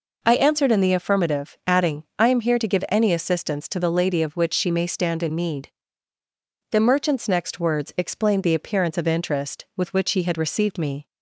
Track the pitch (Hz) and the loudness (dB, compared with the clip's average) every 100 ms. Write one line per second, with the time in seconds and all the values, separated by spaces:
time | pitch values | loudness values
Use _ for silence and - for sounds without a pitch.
0 | _ _ - 240 277 302 269 208 190 185 | _ _ 0 4 2 2 2 2 2 0
1 | - 202 165 147 143 - - 180 175 151 | 0 0 2 -2 -6 -10 0 2 2 -4
2 | - - 233 254 220 240 226 185 - 214 | -12 0 2 2 2 0 0 -2 0 2
3 | 226 170 - 175 - 147 - 180 170 175 | 2 0 0 -2 -2 -6 -4 -2 0 2
4 | 185 175 156 170 170 - 180 170 175 - | 0 0 -2 0 -2 0 0 0 -2 -2
5 | 170 165 160 160 170 147 - _ _ _ | -2 -2 -2 -2 -2 -4 -8 _ _ _
6 | _ _ _ _ _ _ _ 214 220 285 | _ _ _ _ _ _ _ 2 4 2
7 | - 269 - 180 - - 170 151 143 - | 0 -2 0 -2 -2 -4 -2 -2 -2 -6
8 | 175 - 214 196 180 160 - 202 175 170 | -6 -2 0 2 2 0 0 -2 0 0
9 | 156 165 - 143 143 - - - 180 190 | 0 -2 -2 -4 -4 -12 -12 -6 -2 0
10 | 190 190 175 160 160 - 208 - 147 139 | 0 -2 -2 -2 -2 0 -2 0 -4 -4
11 | - _ | -10 _